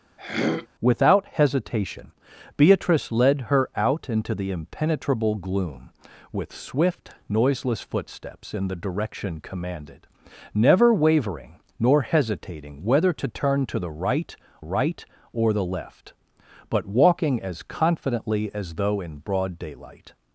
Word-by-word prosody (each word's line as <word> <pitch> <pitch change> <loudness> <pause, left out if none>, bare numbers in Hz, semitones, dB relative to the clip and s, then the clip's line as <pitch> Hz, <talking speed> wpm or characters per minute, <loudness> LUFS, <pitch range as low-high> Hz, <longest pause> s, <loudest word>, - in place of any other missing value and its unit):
Without 125 - +5
hesitation 130 - -1 0.4
Beatrice 170 0 +5
led 130 +4 +3
her 130 +3 +2
out 140 +1 0
into 110 -1 -2
the 95 0 -4
impenetrable 115 - -1
gloom, 90 -10 -5 0.4
with - - -5
swift, 170 +6 -2 0.2
noiseless 120 0 +1
footsteps - - -8
in 95 -2 -2
the 95 - -4
direction 95 -2 -5
commanded, 90 -5 -9 0.5
never 185 - +6
wavering 130 - +1 0.2
nor 135 +6 +5
hesitating 90 - -3
whether 145 - +4
to 140 -3 -5
turn 140 +2 0
to - - -4
the 90 -2 -5
right 125 - -2 0.2
right 130 - -2 0.3
or 115 -2 +2
the 100 -3 0
left, 90 -1 -8 0.5
but - - -1
walking 145 - +4
as 90 -3 -7
confidently 120 - -1
as 95 -6 -6
though 100 +3 -1
in 80 -5 -9
broad 95 +1 -3
daylight. 75 - -13
110 Hz, 120 wpm, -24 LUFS, 95-140 Hz, 0.5 s, never